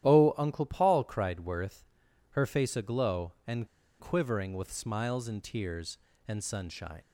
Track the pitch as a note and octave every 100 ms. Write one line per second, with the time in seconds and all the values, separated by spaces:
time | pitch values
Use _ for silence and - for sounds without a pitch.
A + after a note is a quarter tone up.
0 | C3+ D3+ D3+ - D3 - C#3+ - F#3+ D#3+
1 | - - F#2 F2 F2 F2 F#2+ - _ _
2 | _ _ _ - C#3 D3 C3 B2 G#2 A#2+
3 | A#2+ F2+ E2 _ - A#2+ A2+ _ _ _
4 | - F3 C3+ G#2+ F#2+ F#2+ F#2 - A#2 G#2+
5 | A#2+ B2 A#2 G#2 - A#2 F#2+ E2+ E2 -
6 | _ _ - G#2 - G#2 F2 - E2+ D#2+
7 | _